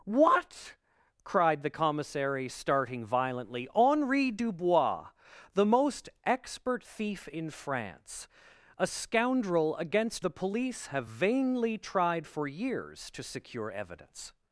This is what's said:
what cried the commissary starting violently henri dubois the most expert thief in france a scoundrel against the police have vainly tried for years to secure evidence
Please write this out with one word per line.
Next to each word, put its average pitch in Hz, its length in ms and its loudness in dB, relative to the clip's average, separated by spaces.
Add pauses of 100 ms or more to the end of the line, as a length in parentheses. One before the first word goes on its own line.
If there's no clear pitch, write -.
what 311 680 2 (480)
cried 160 380 4
the 147 80 -2
commissary 139 800 -2
starting 127 560 0
violently 123 720 -2
henri 269 560 4
dubois 175 800 2 (420)
the 202 120 6
most 247 440 2 (140)
expert 247 600 -2
thief 208 440 -6
in 160 220 -6
france 117 760 -8 (500)
a 180 100 2
scoundrel 208 920 2
against 196 480 -2
the 185 100 -2
police 220 580 -4
have 131 200 -4
vainly 226 720 0
tried 170 500 -2
for 147 200 -4
years 139 640 -6
to - 120 -12
secure 113 480 -10
evidence 90 600 -12 (200)